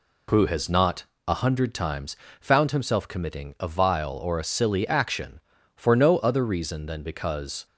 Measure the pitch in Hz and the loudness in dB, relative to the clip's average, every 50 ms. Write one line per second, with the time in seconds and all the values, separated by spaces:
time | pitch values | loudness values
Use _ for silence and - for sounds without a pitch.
0 | _ _ _ _ _ - 107 107 98 - 85 78 - - 85 90 92 90 85 - | _ _ _ _ _ 2 4 4 4 4 0 -4 -2 0 2 4 4 4 2 -4
1 | - _ _ _ _ - 87 - - 127 131 127 127 127 - - 95 78 73 69 | -14 _ _ _ _ -2 -2 0 0 0 0 0 -2 -2 -2 -4 -4 -4 -4 -6
2 | 73 - - _ - - - _ _ - 139 143 156 147 - 143 120 - 117 101 | -8 -12 -14 _ -20 -20 -20 _ _ 4 4 4 4 2 0 -4 -2 0 -2 -2
3 | - - - 98 85 78 - 69 71 71 69 _ 92 80 80 90 92 95 90 80 | -2 -4 -6 -6 -6 -4 -6 -8 -10 -10 -8 _ -8 -6 0 2 2 2 2 0
4 | 76 71 67 67 87 90 85 82 78 - - - 120 107 101 92 107 - - 147 | -2 -4 -6 -6 -4 -2 -2 -2 -4 -4 -2 0 0 0 0 0 0 0 0 -2
5 | - - - - - - - - _ _ _ _ _ _ _ _ - 120 117 120 | -2 -2 -4 -8 -8 -12 -14 -20 _ _ _ _ _ _ _ _ 2 4 6 6
6 | 139 160 180 - - 120 123 135 127 110 98 87 82 76 82 78 76 76 80 80 | 6 6 4 4 2 0 0 0 0 0 -2 -2 -4 -6 -8 -8 -8 -8 -8 -8
7 | 73 82 78 - - 82 76 73 71 69 - - - _ _ | -8 -10 -8 -6 -6 -4 -4 -4 -6 -8 -12 -14 -14 _ _